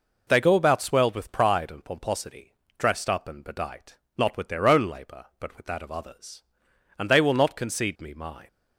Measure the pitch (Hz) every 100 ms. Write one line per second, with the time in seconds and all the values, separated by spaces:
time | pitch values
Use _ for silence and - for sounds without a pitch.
0 | _ _ _ 123 165 190 156 135 - 135
1 | 120 107 - - 110 95 80 73 - 101
2 | - 101 - - _ _ _ _ 117 101
3 | - 92 - 73 - - 76 64 - _
4 | _ - 110 - 85 82 107 151 101 67
5 | 67 65 - _ - - - 85 73 80
6 | - - - - _ _ _ _ _ -
7 | 104 143 151 127 143 - 120 - 110 -
8 | 78 73 80 80 - _ _